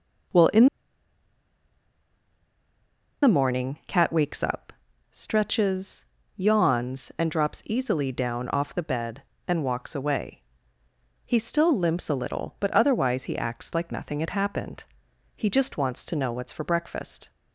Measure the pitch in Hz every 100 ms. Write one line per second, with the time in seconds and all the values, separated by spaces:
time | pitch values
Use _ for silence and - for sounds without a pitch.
0 | _ _ _ 180 165 214 254 _ _ _
1 | _ _ _ _ _ _ _ _ _ _
2 | _ _ _ _ _ _ _ _ _ _
3 | _ _ 262 160 131 127 127 143 - 190
4 | 170 165 147 - - - - - _ _
5 | _ - - 220 208 - 202 185 196 -
6 | _ _ _ - 190 214 170 120 123 135
7 | - - 165 160 151 - - 226 254 160
8 | 139 127 123 120 127 139 143 - 160 123
9 | 117 113 _ _ - 170 135 123 - 139
10 | 143 131 60 - _ _ _ _ _ _
11 | _ _ _ 233 - - 330 233 170 175
12 | - 135 123 - - _ 202 - 262 220
13 | 131 127 - - 117 117 - 165 - -
14 | - 147 160 196 202 170 - - - _
15 | _ _ _ _ 214 262 262 - 135 123
16 | - 156 131 120 123 - 151 170 - -
17 | - - - _ _